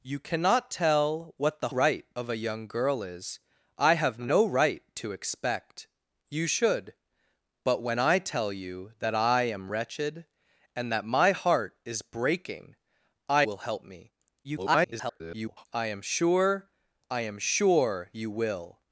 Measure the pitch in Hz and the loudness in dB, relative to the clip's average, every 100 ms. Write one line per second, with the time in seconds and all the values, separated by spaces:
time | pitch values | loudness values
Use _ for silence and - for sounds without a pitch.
0 | 127 139 - 165 180 247 - - 165 151 | -8 -8 -4 0 2 2 0 -2 2 4
1 | 147 160 165 - 143 - 123 127 147 104 | 2 -2 -8 -2 -2 0 -4 2 2 2
2 | - - 120 113 110 110 110 113 135 135 | -6 -8 -4 -4 -4 -4 -6 -2 0 -2
3 | 95 87 - - _ _ _ - 147 165 | -6 -10 -12 -14 _ _ _ 0 4 4
4 | 151 113 123 165 220 127 151 90 _ - | 2 -2 2 2 4 2 2 0 _ -10
5 | 110 95 - - 123 107 _ - - _ | -8 -8 -8 -4 -4 -4 _ -20 -20 _
6 | _ _ _ 151 160 - 226 135 95 _ | _ _ _ -4 -2 2 2 0 -4 _
7 | _ _ _ _ _ _ 131 123 117 117 | _ _ _ _ _ _ 0 0 0 2
8 | 135 185 185 143 107 98 92 92 98 _ | 4 2 0 -4 -4 -4 -8 -10 -12 _
9 | 113 110 117 123 123 101 95 107 117 - | -2 2 4 4 2 -2 -4 -4 -4 -4
10 | 147 156 165 _ _ _ _ - 120 113 | -6 -6 -20 _ _ _ _ -8 -2 -2
11 | 104 131 180 180 180 147 98 _ - 110 | 0 4 4 4 2 2 0 _ -10 -10
12 | - 117 127 175 - 87 - _ _ _ | -10 -2 0 0 -6 -12 -14 _ _ _
13 | _ _ - 143 139 101 120 110 - 90 | _ _ 0 4 4 0 -4 -6 -8 -20
14 | - _ _ _ 135 147 185 160 - 113 | -20 _ _ _ -10 -6 0 2 0 -4
15 | 120 _ 82 101 110 - - 117 113 101 | -8 _ -12 -8 -8 -10 -8 -4 -4 -4
16 | - - 170 180 190 196 196 _ _ _ | -6 0 2 4 4 0 _ _ _ _
17 | _ 127 113 104 - - 202 170 123 92 | _ -4 -4 -4 -2 2 6 6 4 -2
18 | 87 110 110 104 110 95 87 - _ | -8 -6 -6 -2 -2 -2 -8 -18 _